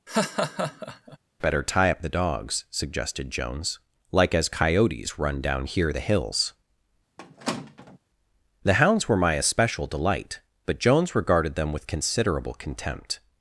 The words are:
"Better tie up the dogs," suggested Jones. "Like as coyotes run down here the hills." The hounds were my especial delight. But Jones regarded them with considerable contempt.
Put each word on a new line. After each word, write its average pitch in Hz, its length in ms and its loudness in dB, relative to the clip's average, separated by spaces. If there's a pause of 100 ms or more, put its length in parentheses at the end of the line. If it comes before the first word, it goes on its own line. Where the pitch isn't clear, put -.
(1400)
"Better 73 220 2
tie 92 260 4
up - 120 0
the 82 80 -6
dogs," 71 600 -2
suggested 67 640 -6
Jones. 65 480 -6 (320)
"Like 90 240 4
as 82 120 2
coyotes 80 720 0
run 71 240 -2
down 67 240 -2
here 80 260 0
the - 120 -2
hills." 73 520 0 (2000)
The 95 120 4
hounds 165 340 4
were 107 80 4
my 87 180 4
especial 73 520 0
delight. 80 520 -2 (260)
But 80 140 -2
Jones 156 360 4
regarded 82 400 2
them 78 160 0
with 73 160 -6
considerable 78 680 -2
contempt. - 680 -8 (200)